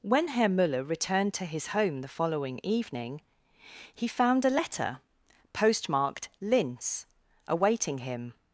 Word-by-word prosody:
When 265 +10 +3
Herr 240 -6 +3
Müller 165 -9 +2
returned 190 +5 +1
to 185 - -3
his 160 -3 -5
home 200 -10 0
the 135 - -9
following 145 -4 -2
evening, 150 - -3 0.7
he 235 - -3
found 250 +3 +4
a - - +6
letter, 310 +6 -1 0.5
postmarked 140 -11 +1
"Linz," 200 - 0 0.4
awaiting 175 -3 +2
him. 120 -1 -7
185 Hz, 125 wpm, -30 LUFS, 140-225 Hz, 0.7 s, a